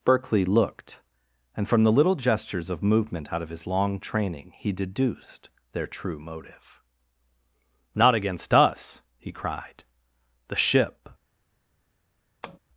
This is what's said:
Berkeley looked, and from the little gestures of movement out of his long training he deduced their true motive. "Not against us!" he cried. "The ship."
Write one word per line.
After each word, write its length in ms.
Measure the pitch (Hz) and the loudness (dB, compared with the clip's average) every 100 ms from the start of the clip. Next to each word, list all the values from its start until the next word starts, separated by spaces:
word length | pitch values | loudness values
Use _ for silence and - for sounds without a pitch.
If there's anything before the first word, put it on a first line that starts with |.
Berkeley 420 | - 127 - 107 | 4 2 2 0
looked, 560 | 90 107 95 - - - _ _ _ _ _ | 4 2 2 -4 -20 -20 _ _ _ _ _
and 120 | - 101 | -8 0
from 160 | 117 | 4
the 80 | 110 | 4
little 240 | 117 160 | 4 2
gestures 540 | 175 120 107 - 92 87 | 2 0 -2 -2 -6 -4
of 120 | 87 | -2
movement 520 | 101 110 107 85 73 | 2 2 0 -6 -6
out 100 | 85 | -6
of 60 | 80 | -6
his 180 | 82 - | -10 -4
long 320 | 92 98 98 | -2 -2 -4
training 540 | - 113 101 76 71 _ | -4 -2 -2 -6 -14 _
he 140 | 104 | -6
deduced 760 | 95 95 98 131 82 - - - _ _ | -4 -6 -2 -2 -2 -14 -20 -20 _ _
their 140 | 87 78 | -8 -8
true 320 | - 95 78 | -8 -8 -8
motive. 640 | 82 80 - - - _ _ _ _ _ _ _ _ _ _ _ _ | -10 -14 -14 -20 -20 _ _ _ _ _ _ _ _ _ _ _ _
"Not 200 | 104 120 | 4 4
against 380 | 113 101 90 - | 6 -2 -6 2
us!" 500 | 127 135 - - - _ _ | 4 4 0 -14 -16 _ _
he 140 | - | -14
cried. 520 | - 85 78 - - _ _ _ _ _ _ _ | -10 -8 -8 -12 -20 _ _ _ _ _ _ _
"The 80 | |
ship." 540 | - - 135 101 _ - - _ _ _ _ _ _ _ _ _ _ _ _ - - _ | -4 2 2 2 _ -20 -20 _ _ _ _ _ _ _ _ _ _ _ _ -18 -18 _